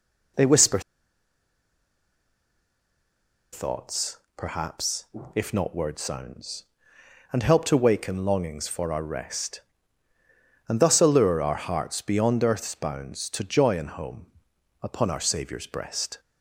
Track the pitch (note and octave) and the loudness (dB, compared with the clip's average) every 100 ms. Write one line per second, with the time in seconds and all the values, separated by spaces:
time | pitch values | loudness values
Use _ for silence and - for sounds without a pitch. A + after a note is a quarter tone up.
0 | _ _ _ - C3+ D3 - F#2+ - _ | _ _ _ 2 6 6 6 2 -4 _
1 | _ _ _ _ _ _ _ _ _ _ | _ _ _ _ _ _ _ _ _ _
2 | _ _ _ _ _ _ _ _ _ _ | _ _ _ _ _ _ _ _ _ _
3 | _ _ _ _ _ - C#2 B1+ - - | _ _ _ _ _ -8 -4 -4 -6 -6
4 | - - _ - F2 E2+ D#2+ - - - | -6 -8 _ -10 -6 -4 -6 -4 -6 -6
5 | - A2 - A2 - G#2 F2 E2 D2+ D2 | -10 -16 -4 -4 -2 -2 -2 -4 -6 -6
6 | - C2+ B1+ - - - _ _ _ - | -8 -8 -10 -14 -14 -14 _ _ _ -20
7 | - - _ B2+ G#2+ D#3+ - C#3+ A#2+ G#2 | -20 -20 _ -2 4 4 6 4 6 4
8 | - F#2+ G2 G2 E2+ D2 - - E2+ D#2 | -2 -4 0 0 -2 -6 -8 -4 -2 -2
9 | D#2 C#2 - - - - _ _ _ _ | -4 -6 -6 -8 -8 -12 _ _ _ _
10 | _ _ _ _ _ _ - A2+ E3 - | _ _ _ _ _ _ -4 4 6 8
11 | D#3+ C#3+ G2 E2 D2 D2 - E2 C2 - | 6 8 6 4 0 -2 -2 -4 -2 -8
12 | - G2+ A2+ A#2+ A#2 G#2+ - - D#2+ C#2 | -2 2 2 2 2 0 -4 -6 -6 -6
13 | C#2 - - - G2+ - C3 F2+ D2+ - | -10 -10 -10 -8 0 4 4 2 -6 -8
14 | C#2 B1 - _ _ _ _ _ - - | -10 -12 -20 _ _ _ _ _ -12 -2
15 | G#2+ C#2 - E2 C2+ C2+ - B1 - - | -2 0 -4 -4 -6 -10 -8 -10 -8 -8
16 | - - _ _ | -10 -12 _ _